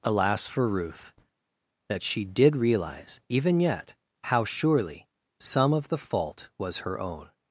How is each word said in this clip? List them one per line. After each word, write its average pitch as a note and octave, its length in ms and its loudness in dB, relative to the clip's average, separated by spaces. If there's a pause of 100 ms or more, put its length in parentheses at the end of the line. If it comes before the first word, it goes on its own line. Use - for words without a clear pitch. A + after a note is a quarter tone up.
Alas G2+ 440 0
for B2+ 200 0
Ruth, F2+ 460 -4 (760)
that G2 140 -4
she G#2+ 220 -4
did B2 300 4
realize, A2+ 720 -2
even D#3+ 320 2
yet, D#3 340 -2 (300)
how A#2 200 2
surely A2+ 640 0 (320)
some C#3 340 2
of D3+ 160 -2
the E3 80 -4
fault - 520 -6 (100)
was F#2 200 -6
her - 200 -6
own F2 320 -8 (200)